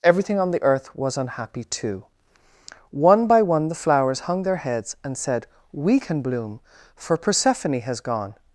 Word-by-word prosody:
Everything 195 +4 +4
on 185 -1 +1
the - - -1
earth 135 -1 +1
was 135 0 -3
unhappy, 125 -2 -7
too. 105 -4 -6 0.9
One 190 +10 +6
by 230 -1 +7
one 160 -5 +1
the 170 - -5
flowers 135 -5 +2
hung 180 +2 -3
their 190 -1 0
heads 120 - -5
and 135 -2 -7
said, 125 -3 -3 0.3
"We 195 - +2
can 170 - -2
bloom, 120 -4 -5 0.3
for 165 - -1
Persephone 195 - +1
has 120 -1 -6
gone." 110 -5 -5
140 Hz, 170 wpm, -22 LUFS, 125-180 Hz, 0.9 s, by